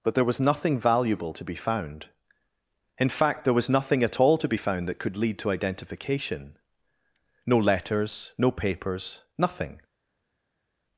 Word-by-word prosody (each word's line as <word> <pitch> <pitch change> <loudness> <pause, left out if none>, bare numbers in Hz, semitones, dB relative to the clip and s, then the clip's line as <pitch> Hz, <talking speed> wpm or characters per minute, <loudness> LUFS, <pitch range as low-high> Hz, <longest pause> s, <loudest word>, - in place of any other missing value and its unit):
But 115 - 0
there 130 -1 +4
was 120 +1 +3
nothing 145 +1 +2
valuable 115 -7 +1
to - - -8
be 90 - -7
found; 85 -5 -5 0.9
in 130 +1 +2
fact 150 +3 +1
there 130 - +3
was 120 +1 +4
nothing 135 0 +2
at 120 +1 +1
all 155 +5 +6
to 155 -1 0
be 110 - 0
found 95 -4 -2
that 90 - -6
could 95 - -5
lead 110 -1 -2
to 105 - 0
identification, 95 - -4 0.9
no 120 0 +4
letters, 105 0 +1
no 125 +1 +3
papers, 95 -4 -4 0.2
nothing. - - -2
115 Hz, 155 wpm, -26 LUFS, 95-130 Hz, 0.9 s, all